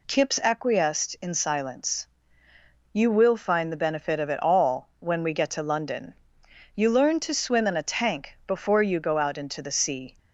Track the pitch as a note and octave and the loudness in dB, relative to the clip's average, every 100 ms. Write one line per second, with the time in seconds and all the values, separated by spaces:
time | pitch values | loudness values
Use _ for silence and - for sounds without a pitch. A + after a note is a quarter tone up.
0 | - - C#4 - A3 A3+ B3+ G#3 D#3 D#3 | 0 0 2 2 0 0 0 2 2 0
1 | - - F3+ E3+ D#3+ D3 C3+ C3 - - | -6 -8 -6 -4 -2 -2 -4 -8 -6 -6
2 | - _ _ _ _ - - _ _ G#3 | -8 _ _ _ _ -20 -20 _ _ 0
3 | A#3 G#3+ A#3 A3+ - E3+ E3 D#3 D#3+ D#3 | 2 6 4 4 0 0 0 -2 -2 -2
4 | - D#3 D3 C#3+ D#3+ F#3 C#3+ B2+ - _ | -2 -2 -2 0 2 4 4 0 -8 _
5 | F3 E3+ E3 D#3 D3+ - D3+ D3+ D3 B2 | -4 -2 0 -2 -2 -2 -2 -2 -2 -8
6 | - - _ _ _ - - - A3 A#3+ | -10 -20 _ _ _ -20 -14 0 2 4
7 | D4 D#4+ - C#4+ - A#3+ G#3+ E3+ D3+ - | 4 2 -2 -4 0 2 2 0 -4 -2
8 | A#3 D3+ - - - F#3+ - G#3+ G#3 F3 | -2 -2 -10 -20 -6 -4 2 4 4 0
9 | D#3+ D#3 D3 C#3+ C#3+ - C#3+ - - C3 | 0 0 0 -4 -8 -8 -6 -4 -2 -4
10 | C3 _ _ | -10 _ _